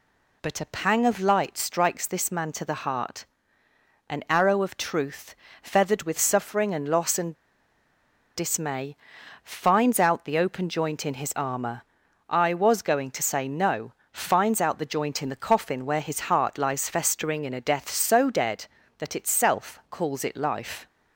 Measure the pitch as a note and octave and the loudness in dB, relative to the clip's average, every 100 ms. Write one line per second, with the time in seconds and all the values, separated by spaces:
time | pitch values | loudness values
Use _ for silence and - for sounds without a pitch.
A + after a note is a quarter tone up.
0 | _ _ _ _ D#3 - - - G3 A3+ | _ _ _ _ -8 -6 -10 -2 2 4
1 | A#3+ G3 F#3+ G3 D3+ - - - F3 - | 4 2 4 4 2 -4 -4 2 2 0
2 | - F#3 - F3 D#3+ - D#3 D3+ D3 B2+ | -6 -4 -4 -4 -6 -6 -6 -4 -2 -4
3 | - - - _ _ _ _ _ _ _ | -4 -10 -20 _ _ _ _ _ _ _
4 | _ C#3+ - F3 F#3+ G3 F#3+ - - E3+ | _ -8 0 4 4 4 0 -4 -4 -2
5 | C#3 - - - - - - G3 F#3+ G#3 | -2 -6 -20 -20 -20 -20 0 2 4 0
6 | D#3+ D#3 - G3+ - G#3 G#3 E3 C#3+ E3 | 0 -2 2 2 0 -2 0 -2 0 0
7 | E3 - E3+ D#3 _ _ _ _ _ _ | 2 -2 -4 -8 _ _ _ _ _ _
8 | _ _ _ - E3+ - D3+ C3+ C#3 D3 | _ _ _ -8 -4 -2 -2 -6 -8 -12
9 | - - - - - - F3+ G3 B3 A3+ | -20 -20 -20 -20 -18 0 4 6 6 4
10 | E3+ E3+ - D3+ F#3 - F3+ E3 D#3+ D3+ | 4 2 0 0 0 -2 -4 -2 -2 -2
11 | D3+ C3 D3 C3+ C3+ B2+ B2 A#2+ _ _ | -6 -4 -6 -4 -4 -2 -4 -6 _ _
12 | _ _ - E3 E3+ F3 G#3 A3+ - D3 | _ _ -2 2 2 4 4 4 2 0
13 | C3+ - - C#3+ C3+ D3 F#3+ A2+ A#2 _ | -2 -4 -2 -2 -2 0 0 0 -6 _
14 | _ - - F3+ G#3 A3 D#3+ - D3+ D#3 | _ -12 2 4 4 2 0 -2 -4 -2
15 | D3 C#3 C3+ C3 - A3 - C3 C3 D3+ | -2 -4 -6 -8 2 2 2 -6 -2 -2
16 | D3 D3 - E3+ B2+ - C#3 C#3 - E3+ | -2 -6 0 2 2 0 -2 -2 -4 -2
17 | - - D#3 D#3 C#3+ B2+ C3 C#3+ - - | -2 -2 -4 -4 -4 -4 -2 -2 -2 -4
18 | - A#3 C4+ G3 A#2 G#2 - _ _ _ | 4 4 4 2 0 -2 -10 _ _ _
19 | D#3 - - - A3 G#2 - - _ - | -8 -6 -2 2 4 2 -4 -20 _ -4
20 | E3 C#3 C#3 - D3 G#2+ A#2 - - _ | -4 -2 -6 -2 -2 -2 -6 -14 -16 _
21 | _ | _